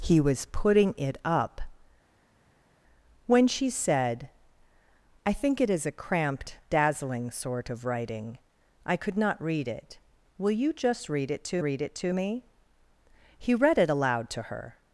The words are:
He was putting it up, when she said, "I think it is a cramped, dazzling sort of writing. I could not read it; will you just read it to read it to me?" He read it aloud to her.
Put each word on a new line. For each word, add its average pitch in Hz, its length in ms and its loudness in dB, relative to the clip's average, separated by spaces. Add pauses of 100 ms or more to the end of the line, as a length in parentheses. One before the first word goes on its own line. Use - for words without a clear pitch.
He 170 160 6
was 139 280 0
putting 208 500 4
it 135 260 -4
up, 165 380 -2 (1600)
when 247 220 6
she 262 240 0
said, 131 580 0 (960)
"I 208 80 2
think 277 260 0
it 240 120 2
is 165 160 0
a 143 40 -2
cramped, - 640 -4 (120)
dazzling 139 640 0
sort 123 400 -8
of 120 140 -8
writing. 117 520 -6 (480)
I 180 100 0
could 190 220 -4
not 208 240 0
read 156 260 -2
it; - 300 -10 (400)
will 202 140 0
you 254 220 0
just - 360 -2
read 143 220 -2
it 143 140 -4
to 180 180 -2
read 143 220 -2
it - 140 -6
to 180 180 -2
me?" 196 320 -4 (920)
He - 160 0
read 285 240 4
it 180 120 4
aloud 131 400 0
to 113 140 -6
her. 113 340 -12 (160)